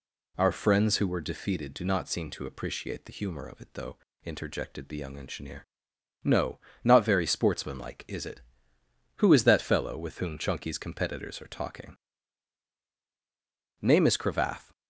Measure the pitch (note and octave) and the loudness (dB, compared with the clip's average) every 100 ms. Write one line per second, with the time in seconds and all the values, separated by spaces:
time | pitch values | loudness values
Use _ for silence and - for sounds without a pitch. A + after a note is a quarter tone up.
0 | _ _ _ - F#2 - G#2+ G2+ G#2+ - | _ _ _ 0 0 2 4 6 4 2
1 | F#2+ F2+ D#2+ D#2+ - F2+ C#2+ - F2+ F#2+ | 0 -2 -4 -6 -2 -2 -4 -6 -2 -2
2 | - - D#2 - C2 - F2+ - B1 - | -2 -6 -6 -8 -10 -6 -6 -6 -8 -8
3 | - - G2+ D#2 C2 - - - B1+ - | -10 -6 -6 -6 -10 -14 -14 -10 -10 -12
4 | _ _ - D2+ D#2 D2+ C2+ - C#2 D2 | _ _ -10 -8 -8 -6 -8 -10 -8 -8
5 | C2+ C#2 C2+ - D2 C#2 - _ _ _ | -8 -10 -12 -12 -10 -12 -16 _ _ _
6 | _ _ C#3+ A2 C2+ - - - A#2 B2 | _ _ 2 2 2 -6 -20 -6 6 6
7 | G#2 F#2+ F2 - A2 F2 D2+ C2+ A#1 - | 6 2 2 2 2 2 -6 -8 -10 -12
8 | - F#2+ - - - _ _ _ _ _ | -10 -8 -8 -12 -20 _ _ _ _ _
9 | _ - G3+ C#3 A#2 G#2+ - F#2 B1 C2 | _ 2 6 8 8 4 4 0 0 -6
10 | E2 - F2+ D#2 - E2+ D#2+ D#2 E2+ - | -8 -4 -6 -2 -2 -2 -4 -6 -8 -4
11 | F2+ D2 - - - - - - - - | -4 -4 -8 -12 -14 -8 -8 -8 -16 -18
12 | _ _ _ _ _ _ _ _ _ _ | _ _ _ _ _ _ _ _ _ _
13 | _ _ _ _ _ _ _ _ G#2+ E3 | _ _ _ _ _ _ _ _ 4 6
14 | D3+ - G#2 D#2 C#2 - _ _ | 4 2 -2 0 -2 -4 _ _